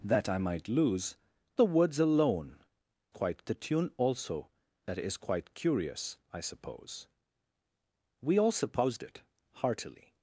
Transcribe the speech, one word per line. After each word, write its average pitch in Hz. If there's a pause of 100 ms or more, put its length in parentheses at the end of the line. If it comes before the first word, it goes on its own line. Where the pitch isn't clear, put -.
That 104
I 95
might 87
lose, 110 (400)
the 233
words 165
alone, 143 (520)
quite -
the 110
tune 165
also 123 (360)
that 90
is 92
quite -
curious, 101 (140)
I 87
suppose?" - (1120)
We 165
all 220
supposed 123
it, - (300)
heartily. - (120)